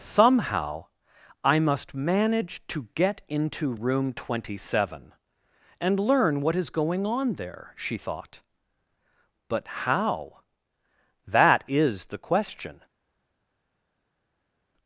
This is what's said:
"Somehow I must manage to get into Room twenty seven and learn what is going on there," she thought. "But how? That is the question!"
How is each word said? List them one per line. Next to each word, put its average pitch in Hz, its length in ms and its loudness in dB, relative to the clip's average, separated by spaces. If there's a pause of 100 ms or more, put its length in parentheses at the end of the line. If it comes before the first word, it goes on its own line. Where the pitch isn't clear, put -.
"Somehow 104 840 2 (560)
I 147 160 4
must 151 340 0
manage 190 760 -2
to 127 260 -8
get 190 320 0
into 151 480 -2
Room 127 400 0
twenty 110 540 -6
seven 87 460 -2 (640)
and 190 220 0
learn 208 400 2
what 160 160 0
is 180 140 -2
going 170 360 -2
on 240 280 -2
there," 87 420 -10
she - 220 -6
thought. - 420 -8 (1080)
"But 110 180 -2 (160)
how? 131 560 -2 (880)
That 139 400 6
is 135 380 2
the 101 120 -10
question!" 92 600 -4 (2000)